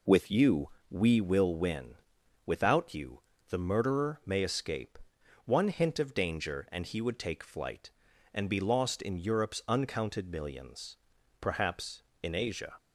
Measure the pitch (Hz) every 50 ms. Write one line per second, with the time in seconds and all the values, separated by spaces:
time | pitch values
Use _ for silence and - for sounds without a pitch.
0 | _ - 95 90 - - 98 113 139 135 92 73 71 - - - _ _ - 87
1 | 107 120 120 113 98 87 95 98 95 90 85 80 90 87 82 69 64 60 - -
2 | _ _ _ _ _ _ _ _ _ - 82 - - 101 135 170 - - - 78
3 | 69 64 60 - _ _ _ _ _ _ - 90 90 90 98 113 117 131 135 139
4 | 143 147 151 - _ - 95 98 95 87 - - - - 80 67 - _ _ -
5 | - - _ _ _ - - - _ - 120 160 196 208 - - 170 165 151 -
6 | 147 135 131 - 92 85 82 78 - 78 71 69 69 - - 90 87 - - 107
7 | 113 123 120 - - 90 80 - - - - - 69 64 53 - - - _ _
8 | _ _ _ _ _ _ - 104 101 95 104 95 95 101 120 127 131 123 - -
9 | - 101 95 87 85 107 113 110 107 107 - - - - 113 131 139 127 - 120
10 | 110 104 - 113 92 90 82 78 73 73 67 64 65 60 60 - - - - _
11 | _ _ _ _ _ _ _ _ - 101 90 - 104 90 - - - - - -
12 | _ _ _ _ - 85 85 92 120 117 95 - - - - - _ _